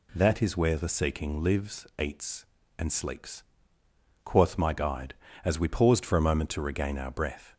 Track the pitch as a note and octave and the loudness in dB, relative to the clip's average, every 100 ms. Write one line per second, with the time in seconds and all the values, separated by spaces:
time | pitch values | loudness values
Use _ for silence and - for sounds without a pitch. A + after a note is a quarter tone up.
0 | _ E2+ G2 G#2+ G#2 F2 E2 D#2+ E2 - | _ 2 2 4 0 2 2 2 -2 -2
1 | D2+ - D2+ D2 E2+ G2+ G2+ - - - | -4 -2 -6 -2 0 0 -2 -14 -16 -6
2 | D2 C#2+ - - _ _ _ - E2+ - | -6 -6 -12 -14 _ _ _ -6 -4 -4
3 | - C2+ - - _ _ _ _ _ _ | -6 -8 -14 -18 _ _ _ _ _ _
4 | _ _ - G#2 E2+ - D#2+ D2+ D2 B1+ | _ _ 2 4 6 4 -2 0 -4 -4
5 | C2+ - - - F#2 D#2+ E2 - A#2 A#2+ | -10 -16 -20 -6 -4 -2 -2 4 6 6
6 | - E2+ D#2+ D#2 D#2 - C#2+ C#2 C#2+ C#2 | 2 2 4 2 0 -4 -6 -4 -4 -4
7 | C2 B1+ D2+ - - | -6 -6 -6 -6 -20